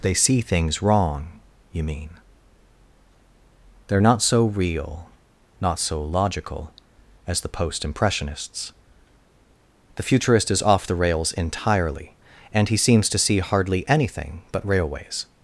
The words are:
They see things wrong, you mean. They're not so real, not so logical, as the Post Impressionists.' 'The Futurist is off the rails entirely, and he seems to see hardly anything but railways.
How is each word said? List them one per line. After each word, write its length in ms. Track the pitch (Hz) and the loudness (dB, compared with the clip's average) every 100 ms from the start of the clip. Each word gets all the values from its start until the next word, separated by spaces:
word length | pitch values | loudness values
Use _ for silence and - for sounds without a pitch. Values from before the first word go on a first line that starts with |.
They 120 | 98 | 0
see 260 | 90 - 127 | 2 2 2
things 400 | - 87 80 - | 2 0 0 0
wrong, 460 | 101 107 85 73 78 - - _ _ | 2 2 2 -2 -10 -16 -20 _ _
you 120 | 85 | -6
mean. 280 | 78 71 76 85 _ _ _ _ _ _ _ _ _ _ _ _ _ _ - - - | -6 -6 -12 -18 _ _ _ _ _ _ _ _ _ _ _ _ _ _ -20 -20 -2
They're 140 | 98 | 4
not 200 | 110 120 | 4 4
so 240 | - 120 | 2 2
real, 680 | 113 101 90 80 71 78 - _ _ _ _ _ | 2 0 -2 -2 -6 -12 -16 _ _ _ _ _
not 180 | 90 80 | -4 -2
so 240 | - 78 | -4 -4
logical, 720 | 76 87 98 90 - - 76 - _ _ _ - - | -2 0 0 -4 -8 -10 -12 -18 _ _ _ -14 -6
as 140 | 87 | -6
the 80 | - | -6
Post 360 | - 82 - | -4 -4 -4
Impressionists.' 880 | 78 - 104 - 73 73 - - - _ _ - _ _ _ _ _ _ _ _ _ | -8 0 0 0 -6 -10 -12 -12 -14 _ _ -20 _ _ _ _ _ _ _ _ _
'The 80 | - | -10
Futurist 460 | - 131 - 113 - | 0 2 4 2 4
is 120 | 95 | 0
off 260 | 104 98 - | 4 2 2
the 80 | |
rails 380 | 87 87 80 82 | 0 0 0 -2
entirely, 840 | - 82 - 113 101 82 69 - _ - - - | -4 -4 -2 0 2 0 -4 -14 _ -20 -20 -4
and 160 | 107 104 | 0 2
he 80 | 110 | 2
seems 320 | - 117 - | 6 4 4
to 80 | 101 | 0
see 220 | - 101 | 2 0
hardly 480 | 90 98 95 92 90 | 2 0 2 -2 2
anything 540 | 151 123 - 71 82 - | 2 2 -4 -12 -14 -8
but 120 | 95 101 | -6 0
railways. 600 | 95 78 69 - - - _ | 0 0 -6 -10 -10 -12 _